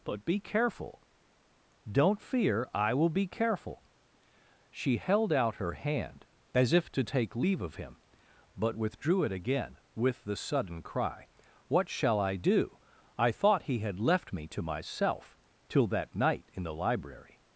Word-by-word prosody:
But 105 0 -6
be 185 +5 +1
careful." 225 +3 -2 0.9
"Don't 185 - +4
fear. 125 - +1
I 105 +3 +2
will 160 +5 +4
be 195 +3 0
careful." 225 -3 -2 0.9
She 125 -3 0
held 205 0 +2
out 115 -7 +2
her 85 -3 -2
hand, 150 0 -4 0.3
as 125 +4 +5
if 175 -1 +4
to 135 - +1
take 115 0 -1
leave 190 -1 +2
of 80 - -7
him, - - -12 0.6
but 110 +3 -1
withdrew 125 - 0
it 100 - 0
again 120 +8 -2 0.2
with 125 +2 0
the 105 0 -3
sudden 90 - -3
cry: - - -4 0.4
"What - - +3
shall 110 -2 +2
I 95 -1 0
do? 90 - +2 0.4
I 120 0 +4
thought 200 - +4
he 130 -6 -1
had 100 -3 -4
left 175 - +2
me 80 -4 -6
to - - -5
myself, 80 -1 -3 0.3
till - - +4
that - - -3
night - - +1
in 90 - -7
the 80 -2 -5
library." - - -4
125 Hz, 160 wpm, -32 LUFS, -, 0.9 s, as